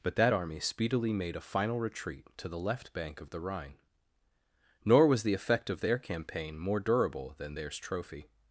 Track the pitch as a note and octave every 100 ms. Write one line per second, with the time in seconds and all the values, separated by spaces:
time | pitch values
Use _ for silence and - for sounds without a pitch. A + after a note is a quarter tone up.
0 | F2+ - A#2 G#2 E2+ D#2 - - A2+ B2
1 | A2+ G#2 F2 D#2+ - G2 G#2+ A#2+ A2+ -
2 | - C#2 - - F2+ E2+ F#2+ B2+ - -
3 | D#2+ D2+ D2+ E2+ F2+ F#2+ C#2+ C2+ _ _
4 | _ _ _ _ _ _ _ _ G#2 B2
5 | D#3 B2 G#2+ F#2+ - A#2 - F#2 F#2 B2
6 | - E2 D#2+ E2 D#2 D#2 F2+ G#2 G2+ B2
7 | G2 C#2 C2 - D2 D2 D2+ - - F#2
8 | - D2 - _ _